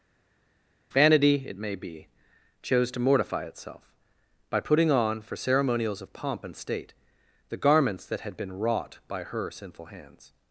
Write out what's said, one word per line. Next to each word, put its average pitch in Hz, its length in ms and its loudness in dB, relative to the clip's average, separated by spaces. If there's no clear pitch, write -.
Vanity, 143 540 6
it 98 100 -10
may 101 200 -6
be, 85 320 -12
chose 123 280 2
to - 80 -8
mortify 120 460 2
itself, - 480 -16
by 110 100 0
putting 156 320 4
on, 110 300 2
for 107 160 -10
ceremonials 120 640 0
of - 140 -16
pomp 127 320 -6
and 90 100 -10
state, 95 400 -8
the 113 80 -6
garments 139 500 2
that 107 140 -6
had 101 160 -8
been 95 160 -6
wrought 101 460 -2
by 92 160 -8
her 101 260 -6
sinful 85 360 -14
hands. 76 460 -18